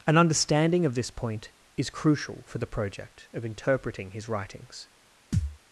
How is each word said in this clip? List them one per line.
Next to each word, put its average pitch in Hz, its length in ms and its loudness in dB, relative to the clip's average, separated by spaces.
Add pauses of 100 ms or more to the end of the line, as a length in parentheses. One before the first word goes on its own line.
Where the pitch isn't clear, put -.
An 156 100 6
understanding 165 680 4
of 123 80 0
this 123 160 -2
point 110 400 -8 (260)
is 135 140 -4
crucial - 580 0
for - 120 -8
the 117 80 -4
project - 680 -8
of 117 120 -8
interpreting 113 640 -2
his 107 180 -10
writings. - 600 -8 (840)